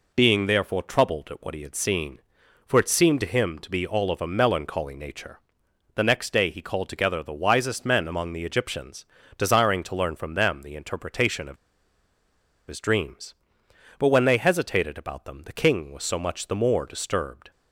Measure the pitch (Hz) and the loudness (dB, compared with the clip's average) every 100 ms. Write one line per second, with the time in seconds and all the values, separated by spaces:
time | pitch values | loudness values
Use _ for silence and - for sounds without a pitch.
0 | _ - 120 104 98 104 92 92 - - | _ 4 6 6 4 0 0 -4 -2 2
1 | 127 78 - - - 78 73 - - 92 | 2 0 -8 -10 -10 -10 -10 -4 0 0
2 | 73 67 _ _ _ _ _ 127 - - | -2 -10 _ _ _ _ _ 2 2 2
3 | 170 143 101 123 98 80 - 92 87 107 | 4 4 0 0 -2 -4 -6 -6 -2 -2
4 | 98 82 85 101 123 87 73 - 71 69 | -2 -2 -4 0 2 0 -2 -6 -8 -10
5 | 73 - - - _ _ _ _ _ - | -12 -12 -18 -20 _ _ _ _ _ -2
6 | 110 127 - 113 92 101 - 95 92 - | 0 0 0 0 0 -2 -6 -4 -4 -2
7 | 95 87 76 76 95 123 127 - 123 123 | 0 0 -6 -2 2 2 2 -6 0 0
8 | 82 85 85 82 82 123 - - 65 - | 0 -4 -4 -6 -2 -2 -2 -10 -10 -20
9 | - _ _ - 101 113 110 95 85 92 | -20 _ _ -4 2 4 4 2 -2 -2
10 | 90 80 82 85 104 71 71 73 - 87 | -2 -2 -6 0 0 0 -12 -14 -10 -8
11 | 90 - 120 - 71 - _ _ _ _ | -8 -2 -2 -2 -10 -14 _ _ _ _
12 | _ _ _ _ _ _ - - - 110 | _ _ _ _ _ _ -16 -6 0 0
13 | 73 - - _ _ _ _ _ - _ | -2 -12 -20 _ _ _ _ _ -20 _
14 | 143 135 127 123 180 175 - 98 78 76 | 4 6 6 4 4 2 2 0 0 -6
15 | - 69 - 69 - - 160 107 71 69 | -10 -10 -12 -14 -14 2 4 4 -4 -8
16 | - 87 87 - - 98 120 101 71 - | -4 -2 -2 -4 -6 0 2 2 -2 -10
17 | - 98 71 62 - _ _ | -2 -2 -2 -12 -20 _ _